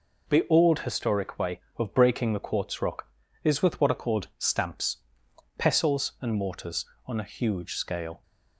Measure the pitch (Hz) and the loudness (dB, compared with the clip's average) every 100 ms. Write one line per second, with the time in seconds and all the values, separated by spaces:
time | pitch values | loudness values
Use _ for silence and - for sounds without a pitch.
0 | _ _ _ 151 226 165 170 156 - - | _ _ _ 2 4 4 6 2 -2 -2
1 | 117 104 95 - 90 90 _ - 110 - | 0 0 -2 -4 -4 -4 _ -6 -2 4
2 | 123 117 117 104 - 107 95 - 95 - | 4 4 -2 -2 -2 -4 -2 -4 -4 -4
3 | - _ _ _ 156 143 180 - 139 127 | -16 _ _ _ -2 2 0 2 0 2
4 | 123 107 - _ - - 87 - - - | 0 -2 -4 _ -2 0 -4 -4 -6 -6
5 | _ _ _ - _ - 156 - 160 139 | _ _ _ -20 _ -2 0 2 0 -2
6 | - _ 120 107 98 87 87 - - _ | -4 _ -4 -2 -2 -6 -8 -8 -10 _
7 | - 113 104 - 117 95 85 - - 87 | -8 -6 -6 -4 -2 -2 -4 -8 -6 -6
8 | 82 85 _ _ _ | -6 -10 _ _ _